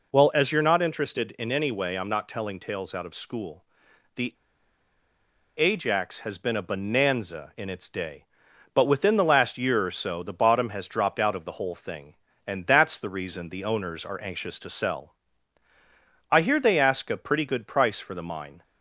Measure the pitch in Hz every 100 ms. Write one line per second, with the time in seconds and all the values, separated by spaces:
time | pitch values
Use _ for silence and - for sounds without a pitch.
0 | _ 139 147 151 135 156 156 170 170 156
1 | 139 - 107 104 117 139 151 101 90 92
2 | 98 107 - 120 107 95 - 101 92 92
3 | 87 - - 120 92 76 _ _ _ _
4 | _ - 123 _ _ _ _ _ _ _
5 | _ _ _ _ _ - 165 208 123 98
6 | 90 - 110 95 120 113 90 98 101 123
7 | 139 127 90 82 76 - 98 92 - 101
8 | 82 73 _ _ _ _ _ 139 135 139
9 | 202 214 165 139 120 - 127 117 90 -
10 | 98 85 92 90 113 117 120 98 - 110
11 | 101 - 107 98 82 - 95 85 - 82
12 | 71 _ _ _ - 98 90 139 156 -
13 | 104 95 92 90 85 92 101 110 92 -
14 | - 98 104 87 90 - 90 - 95 73
15 | 69 _ _ _ _ _ _ _ _ _
16 | _ _ _ 160 170 294 254 170 135 131
17 | - 104 - 147 147 127 107 139 120 -
18 | - 90 85 80 73 - _ _